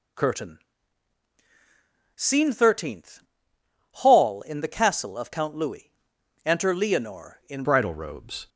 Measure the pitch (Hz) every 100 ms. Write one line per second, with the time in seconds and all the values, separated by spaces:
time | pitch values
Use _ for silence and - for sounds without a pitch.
0 | _ - 139 - 92 78 _ _ _ _
1 | _ _ _ _ _ _ _ _ _ _
2 | _ - - 277 311 220 233 - 156 92
3 | - - _ _ _ _ _ _ _ -
4 | 269 233 120 101 - 151 156 - 220 -
5 | 104 98 120 165 156 151 151 98 _ _
6 | _ _ _ _ 156 165 190 180 208 170
7 | 113 92 78 - _ 135 135 135 104 78
8 | 76 73 - - -